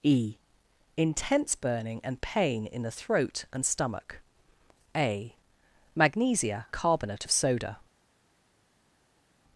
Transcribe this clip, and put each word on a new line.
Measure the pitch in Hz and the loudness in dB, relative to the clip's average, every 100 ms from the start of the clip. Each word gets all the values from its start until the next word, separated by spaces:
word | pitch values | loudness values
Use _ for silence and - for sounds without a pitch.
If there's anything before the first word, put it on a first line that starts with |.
E. | 147 131 107 - _ _ _ _ _ - | 6 4 2 -6 _ _ _ _ _ 0
Intense | 160 156 - 285 - | 0 0 0 0 2
burning | - 127 117 113 113 | -2 -2 -2 -4 -6
and | - 127 | -6 -6
pain | - 165 165 113 | -4 0 2 0
in | 107 123 | -4 -4
the | 117 | -6
throat | - - 208 127 - - | -6 0 2 2 -4 -8
and | 131 | -4
stomach. | - - 135 101 - - _ _ _ _ _ _ _ 156 | -2 0 -2 -4 -10 -20 _ _ _ _ _ _ _ 0
A. | 135 101 117 - _ _ _ _ _ | 0 0 -6 -16 _ _ _ _ _
Magnesia | - 156 214 254 226 110 104 - | 2 4 4 0 2 -2 -4 -8
carbonate | - 170 165 104 101 | -2 2 2 -2 -8
of | - | -2
soda. | - 139 120 101 104 _ _ _ _ _ _ _ _ _ _ _ _ _ _ _ _ _ | 2 2 2 -2 -8 _ _ _ _ _ _ _ _ _ _ _ _ _ _ _ _ _